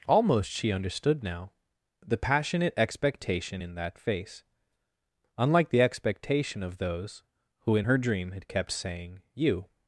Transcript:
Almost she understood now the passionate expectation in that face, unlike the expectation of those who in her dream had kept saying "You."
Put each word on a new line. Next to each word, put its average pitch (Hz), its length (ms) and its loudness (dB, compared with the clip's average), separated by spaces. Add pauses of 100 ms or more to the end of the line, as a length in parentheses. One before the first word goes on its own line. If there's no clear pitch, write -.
Almost 165 420 4
she - 220 -2
understood 104 520 0
now 90 280 -6 (540)
the 113 120 0
passionate 156 580 0
expectation - 840 -2
in 87 160 -10
that 85 220 -6
face, - 460 -4 (920)
unlike 151 320 4
the 123 120 6
expectation 123 800 0
of 92 140 -6
those 90 460 -6 (360)
who 110 160 2
in 101 100 2
her 127 140 4
dream 98 360 -2
had 92 140 -12
kept 92 240 -4
saying 87 520 -8 (120)
"You." 113 340 0 (200)